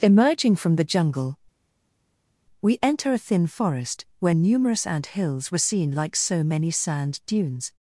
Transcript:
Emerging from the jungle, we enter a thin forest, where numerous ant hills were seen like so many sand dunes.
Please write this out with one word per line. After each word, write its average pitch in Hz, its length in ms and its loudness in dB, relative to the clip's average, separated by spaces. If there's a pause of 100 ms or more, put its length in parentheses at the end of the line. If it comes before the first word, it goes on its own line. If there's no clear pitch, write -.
Emerging 220 520 6
from 165 220 2
the 165 60 2
jungle, 143 540 -2 (1200)
we 220 220 2
enter 277 320 0
a 240 40 -2
thin 175 280 0
forest, 147 580 -4 (140)
where 175 160 0
numerous 226 520 0
ant 151 220 -4
hills 143 420 -6
were 175 80 -4
seen 156 380 -2
like 151 220 -4
so 170 260 -2
many 156 300 -2
sand 143 520 -4
dunes. 147 460 -4 (220)